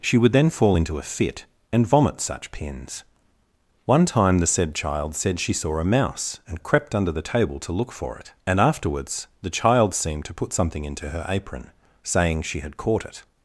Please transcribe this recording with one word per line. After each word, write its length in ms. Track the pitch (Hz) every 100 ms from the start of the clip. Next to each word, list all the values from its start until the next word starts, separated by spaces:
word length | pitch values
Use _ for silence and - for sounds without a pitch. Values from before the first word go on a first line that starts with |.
She 160 | - 120
would 160 | 117
then 160 | 131 160
fall 300 | - 107 87
into 200 | 80 76
a 60 |
fit, 420 | - - 95 - - _ _
and 140 | 113 117
vomit 340 | 143 123 -
such 320 | - 67 -
pins. 500 | - 76 65 65 - _ _ _ _ _ _ _ _ -
One 180 | 135
time 360 | 175 120 95 92
the 60 | 85
said 280 | - 80
child 420 | 73 80 76 78 76
said 240 | 101 87
she 140 | -
saw 240 | - 82 78
a 60 |
mouse, 540 | 87 123 113 - - - -
and 160 | 82
crept 320 | - 147 -
under 180 | 104 90
the 160 | 78 -
table 300 | 120 90 69
to 120 | -
look 200 | 87 123
for 260 | - 65 55
it; 160 | - _ -
and 140 | 90
afterwards, 680 | 127 - - 71 67 - - _
the 100 | -
child 440 | - 113 123 107
seemed 320 | - 82 76 -
to 80 |
put 180 | 90 -
something 320 | - 85 78
into 260 | 73 71 73
her 140 | 80 -
apron, 420 | 98 - 64 62 _ _ _
saying, 400 | - 92 85 80
'She 180 | - 76
had 160 | 73 -
caught 300 | 113 110 -
it.' 180 | - _ _